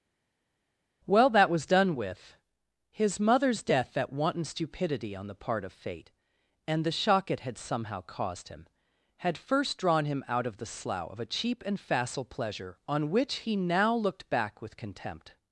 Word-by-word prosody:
Well, 225 +8 +7
that 195 -5 +8
was 165 -5 0
done 185 -4 +5
with! 95 -6 -8 0.5
His 210 -3 0
mother's 240 +2 +4
death 125 -2 +2
that - - -2
wanton 160 +4 -1
stupidity 140 - -4
on 95 +1 -10
the 100 - -11
part - - -4
of - - -11
fate - - -11 0.5
and 160 0 -1
the 165 - 0
shock 195 +1 +3
it - - -2
had 125 -5 -9
somehow 110 -6 -5
caused - - -7
him, - - -17 0.5
had 175 -4 -2
first 275 0 0
drawn 160 -4 +3
him 140 -2 -3
out 120 +1 0
of 110 -6 -7
the - - -9
slough - - -6
of - - -15
a 115 - -6
cheap 240 +2 -2
and 200 -2 -2
facile 125 +2 -2
pleasure 95 -5 -8
on 150 +1 -1
which 245 +8 +1
he 220 -3 -2
now 190 +4 +3
looked 210 -5 -2
back 105 0 -1
with 110 -1 -13
contempt. 100 -5 -12
160 Hz, 180 wpm, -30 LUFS, 120-200 Hz, 0.5 s, that